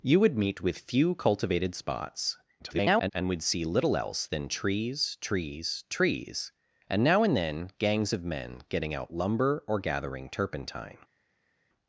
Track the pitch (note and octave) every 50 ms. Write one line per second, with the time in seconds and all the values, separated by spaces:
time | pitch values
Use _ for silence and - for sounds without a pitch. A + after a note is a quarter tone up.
0 | - B2 D3 F#3+ G#3+ G#3+ C#3+ A2 G2+ G2 F#2+ - F2+ F2+ E2+ - - - - B2+
1 | D#3 F3 F3+ - - A2 G#2 - - F2+ F2+ F2 F2 F#2 E2+ - - D2+ C2+ G#1+
2 | - - _ - - - - _ _ _ _ _ - - - F3 G3+ F#3+ G3 A3+
3 | - G2 - F2 F2+ F#2 F#2 E2 D#2+ - - F2 E2 D#2+ F2 A#2+ - D3+ G#2 C#2+
4 | A1 G1+ G#1+ - - - F2 D2+ C#2+ C#2 - - - G2+ G2 G#2 A2 A#2+ C3+ C#3+
5 | - - - _ - - G#2+ F#2 E2+ D2 C#2+ D#2+ E2 - - - - _ - -
6 | F#3 C#4 F2+ B1+ - - - - - - _ _ _ _ _ _ _ _ - G2+
7 | A#2 D3 F3 G#3 A3+ G#3 D3 G2 E2+ D#2 D2+ D#2 F2 F#2 _ _ G#2+ G#2 G#2+ G#2+
8 | G#2+ G2+ - F#2+ E2+ F2 D#2+ C#2 B1 A#1+ B1 B1 - _ - E2+ D#2 D#2 D2+ C#2
9 | B1+ - E2 E2+ F2+ G2+ A2+ A2+ C3 C#3 D3 D#3 _ - G#2+ G2+ - D#2+ D2 C#2+
10 | C#2 C#2 C2+ C2 C2 C2 - - G2+ - - C#2+ C2+ - - A#1+ A1 G1+ - -
11 | - _ _ _ _ _ _ _ _ _ _ _ _ _ _ _ _